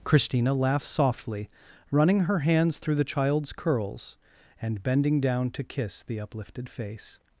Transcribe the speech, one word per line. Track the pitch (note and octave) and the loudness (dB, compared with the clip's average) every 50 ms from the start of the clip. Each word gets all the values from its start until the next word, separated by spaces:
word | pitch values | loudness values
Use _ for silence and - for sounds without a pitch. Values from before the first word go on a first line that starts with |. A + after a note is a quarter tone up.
| - | 2
Christina | - - C#3+ - - - B2 A#2 C3 C#3 | 4 4 4 4 4 2 2 2 2 2
laughed | C3+ C3 C3 C3+ C#3+ - | 2 2 2 0 0 -2
softly, | - - - C#3+ C3 A#2+ - - - A2 G#2 G#2 - _ - - - - - _ _ | -4 0 2 2 2 2 -2 -6 -8 -6 -6 -8 -10 _ -20 -20 -20 -20 -20 _ _
running | C#3 D3 D3+ F3 G3 G#3 | 2 4 4 4 4 2
her | F3+ D#3+ G#3 E3+ | 2 0 0 0
hands | C3+ E3 E3 D#3+ E3 E3+ D3+ - | 2 4 4 4 4 2 0 -2
through | - D#3 D3+ | -2 -2 0
the | D3 C#3+ | 0 0
child's | - - C#3+ C3+ C#3 D3 D3+ D3 - - | 0 0 0 2 2 2 0 -2 -4 -12
curls, | - - E3+ C#3 A2+ G#2 G2 A#2 A#2+ - - - _ _ _ _ _ _ _ _ _ | -4 -2 0 0 0 -2 -6 -8 -12 -14 -16 -18 _ _ _ _ _ _ _ _ _
and | - A2 A2 G2 F#2+ | -4 -4 -4 -2 -2
bending | B2+ B2+ C#3 C#3+ D3 D3+ D3 | 0 2 2 2 2 2 2
down | C3 C3 B2 B2 B2+ B2 | 2 0 0 0 -2 -2
to | - - C3 | -4 -6 -10
kiss | _ - - A#2 G2+ - - - | _ -4 -4 -4 -4 -6 -10 -8
the | - A#2 G#2+ | -8 -6 -6
uplifted | G#2 - - A2 G#2 - - - B2 - | -6 -8 -10 -12 -12 -10 -10 -12 -12 -10
face. | - - A2 G2+ G#2+ A2 - - - _ _ _ _ _ | -10 -10 -8 -8 -8 -12 -14 -16 -18 _ _ _ _ _